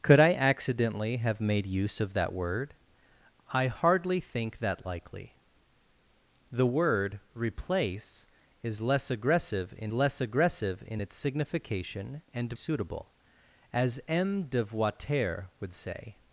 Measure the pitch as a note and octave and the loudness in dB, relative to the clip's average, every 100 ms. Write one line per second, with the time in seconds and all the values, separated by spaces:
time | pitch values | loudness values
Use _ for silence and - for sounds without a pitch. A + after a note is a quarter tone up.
0 | - C#3+ D#3+ F3+ C3+ C3+ - A#2 A#2 G#2 | 10 10 10 6 2 2 0 0 0 0
1 | A2 B2 A2+ G#2 G#2+ G#2 G2 F#2 G#2 - | -2 0 0 0 2 2 2 0 0 -2
2 | G#2 G2 F2 F#2 F2 G2 C#3+ - _ _ | -2 0 0 -2 -2 -2 -6 -12 _ _
3 | _ _ - _ - C3 C3 - E3+ F#3 | _ _ -20 _ -4 -2 0 2 4 4
4 | F3+ F3+ - A#2+ A2 - G#2+ F2+ F#2 F2 | 2 -4 -2 -4 -4 -2 -4 -2 -6 -8
5 | - G2 F#2 _ _ _ _ _ _ _ | -10 -16 -16 _ _ _ _ _ _ _
6 | _ _ _ _ _ A#2+ B2+ C3+ E3+ G#2+ | _ _ _ _ _ 2 2 4 2 2
7 | G2 G2+ _ A#2 A2+ - - F#3 A2+ G2 | 0 -4 _ -4 -4 -4 -4 0 0 -4
8 | - - - _ _ _ A#2 G#2+ A#2 C3+ | -10 -12 -16 _ _ _ -8 -4 0 0
9 | - A#2 A#2+ E3+ - G2+ F2+ - G#2+ A#2 | 0 -2 2 2 2 -4 -4 -6 -4 0
10 | C#3 - A#2+ A#2+ E3+ - G2+ F#2 - A2 | 0 0 -2 2 2 2 -2 -4 -6 -6
11 | G2+ - C#3+ C#3 C#3+ E3+ - G2 F2 G2+ | -4 -2 -2 -2 -2 -4 -4 -4 -4 -8
12 | G#2+ C#3+ _ A#2+ A#2+ A#2 - D3 F2 - | -8 -10 _ -6 -4 -4 -4 -2 -2 -6
13 | - _ _ _ _ _ _ A#2+ B2+ B2 | -10 _ _ _ _ _ _ 0 0 0
14 | - E3 F#3+ G3 D3+ B2 G#2 A2 A2 - | -2 0 0 -2 0 -2 0 0 0 0
15 | - D3 G2+ F2+ F#2 _ F#2+ - F#2 E2+ | -2 0 0 -2 -10 _ -8 -6 -8 -8
16 | - - _ | -12 -18 _